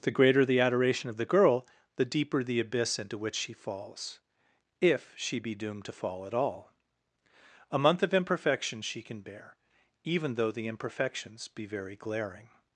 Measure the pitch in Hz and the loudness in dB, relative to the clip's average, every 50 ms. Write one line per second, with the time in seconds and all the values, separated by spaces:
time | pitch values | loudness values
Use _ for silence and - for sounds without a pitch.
0 | - 135 110 131 131 131 131 139 135 131 127 123 123 127 123 123 127 127 127 - | -2 0 4 6 6 8 8 6 4 6 6 4 4 4 4 2 2 2 0 -2
1 | - 127 110 110 117 - - 190 202 156 120 127 - - _ _ _ _ _ - | -4 -8 -6 -6 -2 2 4 6 6 6 6 4 -2 -8 _ _ _ _ _ -2
2 | 131 127 - 156 147 147 - 139 123 123 120 117 113 107 131 120 117 - - - | -2 0 0 -2 -2 0 -2 -2 0 0 0 0 0 0 0 0 0 0 -2 -6
3 | 107 98 113 104 107 110 - - - - 110 - - 120 101 98 104 107 - - | -6 -8 -8 -6 -6 -6 -4 -4 -6 -8 -10 -12 -10 -8 -8 -8 -10 -14 -14 -12
4 | - - - - _ _ _ _ _ _ _ _ _ _ _ _ 185 175 147 123 | -12 -12 -12 -16 _ _ _ _ _ _ _ _ _ _ _ _ 4 4 4 2
5 | - - - - - - - 120 110 117 110 104 107 107 104 104 95 - - - | -2 -14 -12 -8 -8 -6 -6 -4 -6 -6 -6 -6 -6 -6 -6 -8 -12 -14 -10 -6
6 | - 98 92 92 95 98 110 120 143 123 90 90 - - _ _ _ _ _ _ | -6 -6 -6 -6 -8 -4 0 0 0 0 -2 -6 -16 -20 _ _ _ _ _ _
7 | _ _ _ _ _ _ _ - - - - - - _ - 139 139 151 175 175 | _ _ _ _ _ _ _ -20 -20 -20 -20 -20 -10 _ -2 6 6 6 6 6
8 | 202 170 190 190 180 - 180 165 - 156 135 - - - 131 110 107 - - 117 | 2 2 2 2 2 2 -2 0 2 0 0 0 -2 -8 -8 -8 -8 -8 -10 -10
9 | - - 117 107 98 104 98 104 - - - _ _ _ _ _ _ _ _ _ | -12 -12 -14 -14 -12 -16 -16 -16 -18 -20 -20 _ _ _ _ _ _ _ _ _
10 | _ - 170 180 156 143 117 117 113 110 110 120 110 113 110 - - 147 - - | _ -4 -2 -2 -2 -2 0 0 0 0 0 -4 -6 -6 -6 -6 -8 -8 -2 -2
11 | 135 131 - - - 104 107 117 - - _ - 110 101 107 101 95 95 101 101 | -4 -2 -2 -8 -12 -12 -14 -16 -16 -14 _ -12 -8 -6 -6 -8 -6 -8 -12 -10
12 | - 110 107 110 110 98 90 107 113 113 _ _ _ _ _ | -8 -6 -4 -4 -4 -6 -8 -14 -20 -20 _ _ _ _ _